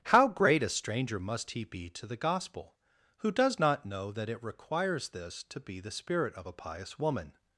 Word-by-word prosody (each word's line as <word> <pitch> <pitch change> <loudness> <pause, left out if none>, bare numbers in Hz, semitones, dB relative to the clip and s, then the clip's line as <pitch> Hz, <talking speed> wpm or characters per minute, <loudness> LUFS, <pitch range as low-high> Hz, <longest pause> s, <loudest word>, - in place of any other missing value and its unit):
How 245 +5 +10
great 190 - +6
a - - 0
stranger 110 -1 -1
must 115 +5 -4
he 115 - -5
be 90 -5 -11
to - - -10
the 120 - -8
gospel, 185 - -2 0.4
who 215 - 0
does 260 +2 +4
not 145 -6 +4
know 100 0 -6
that 110 +1 -5
it 115 0 -6
requires 160 - -2
this 85 -1 -9
to - - -11
be 95 -2 -11
the 105 +4 -11
spirit 175 -1 -1
of - - -12
a - - -11
pious - - -10
woman 130 - -2
120 Hz, 205 wpm, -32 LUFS, -, 0.4 s, How